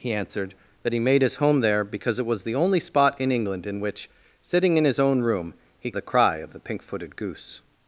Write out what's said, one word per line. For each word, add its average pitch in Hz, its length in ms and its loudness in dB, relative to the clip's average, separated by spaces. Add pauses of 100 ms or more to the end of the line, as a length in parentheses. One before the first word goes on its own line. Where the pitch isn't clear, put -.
He 120 120 -2
answered, 98 420 -4 (260)
that 117 120 -2
he 120 60 0
made 131 220 4
his 127 140 0
home 147 260 4
there 104 220 2
because 107 340 -4
it 120 80 -2
was 113 180 -2
the 113 120 -6
only 180 240 2
spot 139 420 2
in 131 100 0
England 101 360 -2
in 101 120 -6
which, 101 300 -6 (320)
sitting 175 340 2
in 156 100 4
his 135 140 2
own 135 220 2
room, 95 320 -2 (260)
he 120 120 -6
the 98 80 -4
cry 101 380 2
of 78 160 -12
the 98 60 -14
pink - 220 -8
footed 85 360 -10
goose. - 420 -10 (280)